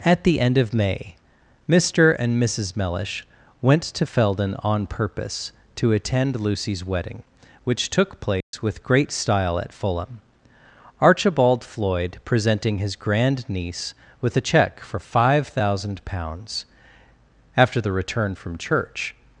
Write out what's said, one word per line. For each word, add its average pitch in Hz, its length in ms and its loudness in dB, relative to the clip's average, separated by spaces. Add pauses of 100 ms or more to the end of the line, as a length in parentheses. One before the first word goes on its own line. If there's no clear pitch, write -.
At 175 200 4
the 165 160 4
end 123 180 4
of 120 160 2
May 101 400 -2 (540)
Mister 165 440 4
and 120 280 0
Missus 110 360 -2
Mellish 95 480 -4 (380)
went 143 220 4
to - 240 -4
Felden 101 560 0
on 107 240 0
purpose - 640 -6 (240)
to 117 160 0
attend 127 460 0
Lucy's 104 460 -4
wedding, 92 380 -6 (440)
which - 260 -2
took - 280 0
place - 440 -4
with 107 180 -4
great 135 300 2
style 92 480 0
at - 120 -8
Fulham, 95 500 -6 (760)
Archibald 139 640 4
Floyd 92 600 -2
presenting 107 540 0
his 101 160 -4
grand 123 520 0
niece 90 460 -6 (280)
with 120 140 -2
a 135 60 4
check 123 380 2
for - 180 -10
five 127 500 2
thousand 101 560 -2
pounds 87 600 -8 (920)
after 123 240 2
the 107 120 -4
return 98 420 -2
from 87 240 -10
church. - 560 -4 (260)